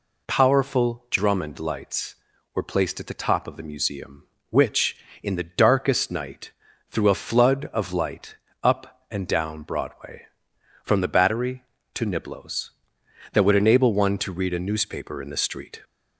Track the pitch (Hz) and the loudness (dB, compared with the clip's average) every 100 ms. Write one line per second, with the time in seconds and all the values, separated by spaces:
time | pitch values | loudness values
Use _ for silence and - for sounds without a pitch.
0 | _ _ - - 131 139 131 131 120 120 | _ _ -6 2 4 4 2 0 0 -2
1 | _ 98 101 98 78 71 80 67 67 - | _ 0 2 2 -2 -4 -4 -6 -6 -10
2 | - - _ _ _ - - 98 95 - | -10 -16 _ _ _ -6 -2 0 0 -4
3 | - - - 90 - 76 78 73 - 71 | -10 -6 0 0 -2 -10 -10 -6 -6 -6
4 | 69 71 _ _ _ 120 123 - - - | -12 -16 _ _ _ 2 2 0 -4 -6
5 | - - 104 90 85 - 113 131 - 127 | -20 -10 -4 -4 -4 4 4 4 0 -2
6 | - 85 71 - - _ _ _ _ - | -2 -6 -8 -12 -20 _ _ _ _ 2
7 | 104 95 - 120 123 135 139 110 90 90 | 2 2 2 4 4 2 -4 -6 -2 -2
8 | 78 71 - - _ _ 123 127 - _ | -4 -6 -16 -20 _ _ 0 0 -6 _
9 | _ 101 90 87 80 78 76 78 67 - | _ -8 -2 -2 -2 -8 -6 -4 -4 -10
10 | - - - _ _ _ _ _ - 101 | -16 -16 -20 _ _ _ _ _ 0 0
11 | 90 92 92 113 123 127 _ _ _ - | 4 4 4 2 -4 -8 _ _ _ -4
12 | 110 87 69 65 - - - _ _ _ | -2 -2 -6 -14 -8 -10 -10 _ _ _
13 | _ _ - - 98 98 107 123 127 101 | _ _ -2 2 4 4 6 4 4 2
14 | 98 98 - 87 92 87 92 107 - 76 | 2 0 -4 -4 -2 -2 -2 -4 -4 -8
15 | - 73 69 71 - 71 69 - - _ | -8 -10 -6 -6 -6 -6 -12 -18 -20 _
16 | _ | _